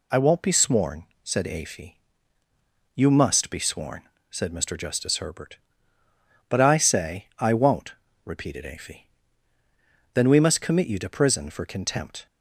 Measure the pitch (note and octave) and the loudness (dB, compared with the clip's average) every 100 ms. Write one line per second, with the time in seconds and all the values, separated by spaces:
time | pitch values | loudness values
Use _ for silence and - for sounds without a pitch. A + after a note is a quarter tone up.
0 | _ C3 C#3 E3+ G3 F3 - A#2 D#2 D2+ | _ 2 4 2 0 2 4 2 0 -6
1 | - _ - - E2+ E2 D#2 - D2 _ | -16 _ -6 -4 -4 -8 -10 -14 -18 _
2 | _ _ _ _ _ _ _ _ _ - | _ _ _ _ _ _ _ _ _ 2
3 | C#3 C#3 C3+ - - - - - D2+ D#2+ | 4 6 4 2 -2 -4 -4 -6 -10 -12
4 | _ _ _ - F2+ E2 - E2 D#2+ - | _ _ _ -8 -6 -4 -6 -6 -8 -8
5 | - - D#2+ - C#2+ - _ _ _ _ | -4 -6 -6 -12 -18 -20 _ _ _ _
6 | _ _ _ _ _ A#2+ C3 D#3 - G2+ | _ _ _ _ _ 4 4 4 2 0
7 | D#2+ F2+ _ - A2+ A2+ C#3 G2+ - - | -2 -10 _ -2 0 4 2 2 -6 -20
8 | _ _ - E2 E2+ C#2+ C2+ - - - | _ _ -14 -10 -10 -10 -12 -14 -16 -20
9 | _ _ _ _ _ _ _ _ _ _ | _ _ _ _ _ _ _ _ _ _
10 | _ - B2 C#3+ D#3+ - - E3+ F3+ G2 | _ 0 6 6 6 0 0 -2 0 -4
11 | G2 - C#3 - D2 - E2+ G2 F#2 - | -6 0 2 2 -4 -10 -8 -6 -6 -6
12 | D2 - - _ | -8 -14 -20 _